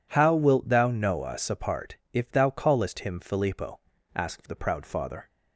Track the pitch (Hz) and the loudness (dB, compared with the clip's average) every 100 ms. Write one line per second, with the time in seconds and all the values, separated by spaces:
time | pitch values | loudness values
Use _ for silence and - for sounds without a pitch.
0 | _ 143 156 165 147 131 - 120 123 117 | _ 2 4 6 4 4 4 2 2 0
1 | 104 82 65 62 - 104 - 76 - - | 0 -2 -4 -8 -6 -6 -4 -6 -8 -18
2 | _ 120 120 135 135 - 156 135 98 - | _ -6 -2 0 0 2 2 2 0 -4
3 | 104 87 - 98 98 - 60 - _ _ | -8 -8 -4 -2 -2 -4 -10 -12 _ _
4 | _ - 87 - - - - 78 - 87 | _ -6 -6 -8 -14 -6 -4 -4 -6 -6
5 | 67 69 - _ _ | -6 -10 -16 _ _